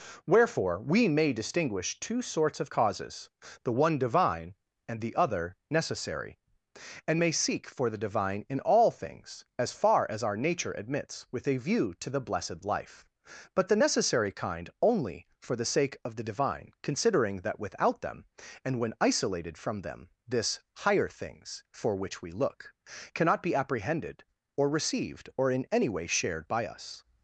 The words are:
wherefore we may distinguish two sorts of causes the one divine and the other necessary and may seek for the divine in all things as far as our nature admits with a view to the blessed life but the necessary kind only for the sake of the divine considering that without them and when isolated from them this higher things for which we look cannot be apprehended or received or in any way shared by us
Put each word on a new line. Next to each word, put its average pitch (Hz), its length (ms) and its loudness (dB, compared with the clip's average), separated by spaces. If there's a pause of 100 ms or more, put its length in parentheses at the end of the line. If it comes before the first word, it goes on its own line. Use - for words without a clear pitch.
(240)
wherefore 143 540 4
we 175 280 4
may 151 240 4
distinguish 110 680 -2
two 240 240 -4
sorts - 360 0
of 147 120 -6
causes - 600 -2 (360)
the 127 60 2
one 147 280 4
divine 113 560 2 (320)
and 113 140 -6
the 113 120 -4
other 95 440 0 (120)
necessary 92 680 -4 (680)
and 165 160 2
may 170 120 2
seek - 360 -2
for 120 220 -2
the 107 80 -4
divine 104 500 -2
in 135 140 -4
all 214 300 6
things - 520 -12 (140)
as 123 160 -2
far 202 380 4
as 110 120 -4
our 104 140 0
nature 151 360 -2
admits 117 580 -6
with 123 160 -4
a 139 100 2
view 127 380 0
to - 160 -8
the 135 100 -2
blessed 95 420 -4
life - 460 -4 (460)
but 185 140 2
the 214 140 6
necessary 139 520 4
kind 87 360 -6 (120)
only 147 460 2 (120)
for - 160 -4
the 113 100 -2
sake 139 380 0
of 113 140 -8
the 117 80 -6
divine 107 480 -4 (100)
considering 139 600 2
that - 180 -4
without 165 400 -2
them 60 240 -8 (400)
and 131 160 -2
when 113 180 -2
isolated 92 580 0
from 104 260 -6
them 67 260 -10 (180)
this 117 320 -2 (200)
higher 180 280 2
things - 640 -14
for 110 240 -2
which 95 260 -6
we 85 120 -10
look - 420 -6 (380)
cannot 175 280 2
be 165 140 0
apprehended 123 680 -2 (320)
or 143 120 4
received - 680 -2
or 131 140 4
in 127 200 0
any 220 160 4
way 87 180 -2
shared 82 440 -2
by 117 160 0
us - 400 -12 (200)